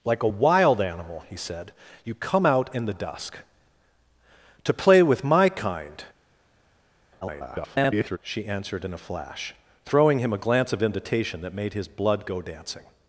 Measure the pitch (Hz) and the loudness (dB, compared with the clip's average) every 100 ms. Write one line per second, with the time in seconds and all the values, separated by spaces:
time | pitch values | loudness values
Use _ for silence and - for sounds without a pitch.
0 | 120 117 113 101 143 180 175 110 95 85 | 0 0 0 2 4 6 6 4 0 -4
1 | 85 82 - 95 - 85 90 _ - - | -10 -12 -12 -14 -10 -10 -10 _ -20 -16
2 | - 110 - 190 175 131 - 123 113 92 | -12 -10 0 2 4 2 0 -4 -4 -4
3 | 90 - - - - _ _ _ _ _ | -8 -10 -14 -16 -20 _ _ _ _ _
4 | _ _ _ _ _ _ - - - 185 | _ _ _ _ _ _ -4 2 6 8
5 | 170 123 139 165 190 190 107 85 76 - | 8 2 4 4 4 0 -6 -6 -10 -16
6 | - _ _ _ _ _ _ _ _ _ | -20 _ _ _ _ _ _ _ _ _
7 | _ _ 92 71 65 65 - - 139 107 | _ _ -12 -12 -12 -12 -6 -2 0 0
8 | - 92 - - 104 101 95 95 92 87 | -2 -6 -6 -8 -6 -6 -6 -8 -6 -10
9 | - 87 69 - - - _ _ - 143 | -8 -8 -8 -12 -14 -16 _ _ 0 4
10 | 151 139 120 101 113 123 123 101 110 98 | 6 4 0 -2 2 2 2 0 0 0
11 | - 117 110 80 87 95 104 104 90 - | -2 -2 -2 -8 -10 -6 -6 -6 -10 -2
12 | 104 104 98 92 87 80 - - - _ | 0 0 -2 -8 -8 -14 -14 -16 -18 _